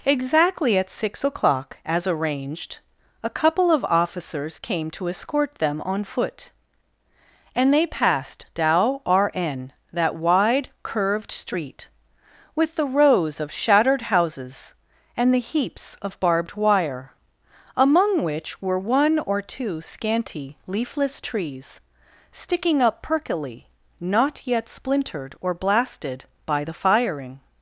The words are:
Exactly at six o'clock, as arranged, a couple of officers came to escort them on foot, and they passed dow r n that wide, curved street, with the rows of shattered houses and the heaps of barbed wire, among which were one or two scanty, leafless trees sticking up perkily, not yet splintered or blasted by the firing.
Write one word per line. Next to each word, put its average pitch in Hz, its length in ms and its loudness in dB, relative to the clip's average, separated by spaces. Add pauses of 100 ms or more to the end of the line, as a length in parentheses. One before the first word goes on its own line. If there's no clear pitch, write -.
Exactly 269 720 2
at 190 100 -2
six - 340 -6
o'clock, 147 640 0
as 165 220 -2
arranged, 151 720 -4 (440)
a 226 60 -2
couple 320 400 2
of 294 160 2
officers 165 720 -2
came 160 340 -4
to - 160 -6
escort 285 480 -2
them 147 260 0
on 196 220 -2
foot, - 500 -4 (1000)
and 262 200 4
they 320 120 4
passed 165 680 -2
dow 180 520 2
r 190 280 4
n 135 400 -4 (180)
that 170 240 0
wide, 196 540 2 (140)
curved 208 480 -2
street, - 580 -8 (680)
with 320 220 0
the 302 80 0
rows 254 560 4
of - 100 -4
shattered 226 520 4
houses 156 680 -2 (440)
and 247 160 2
the 247 120 0
heaps - 560 -4
of 196 200 -8
barbed 170 340 0
wire, 175 560 0 (640)
among 311 480 4
which 156 380 -4
were 185 180 0
one 285 400 2
or 202 220 -2
two 190 400 -6
scanty, 214 840 -6
leafless 240 540 -2
trees 147 640 -8 (500)
sticking 339 500 0
up 226 220 2
perkily, 156 640 -4 (320)
not 214 480 0
yet 233 220 -2
splintered 262 720 -4
or 180 120 -2
blasted 190 720 -2 (220)
by 147 180 0
the 156 120 -6
firing. 151 680 0 (220)